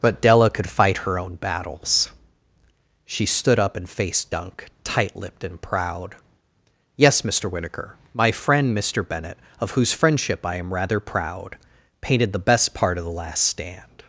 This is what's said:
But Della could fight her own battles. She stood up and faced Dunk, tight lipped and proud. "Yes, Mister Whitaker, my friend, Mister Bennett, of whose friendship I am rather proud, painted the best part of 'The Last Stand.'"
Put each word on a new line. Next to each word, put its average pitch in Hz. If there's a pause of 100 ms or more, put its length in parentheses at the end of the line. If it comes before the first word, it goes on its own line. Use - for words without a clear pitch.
But 117
Della 113
could 95
fight 98
her 92
own 92
battles. 87 (960)
She -
stood 117
up 98
and 90
faced -
Dunk, - (140)
tight -
lipped 92
and 85
proud. 90 (800)
"Yes, 139
Mister 107
Whitaker, 85 (180)
my 113
friend, 143
Mister 104
Bennett, 78 (220)
of 110
whose 123
friendship -
I 87
am 90
rather 92
proud, 92 (440)
painted 117
the 98
best 117
part 90
of 85
'The 85
Last 82
Stand.'" -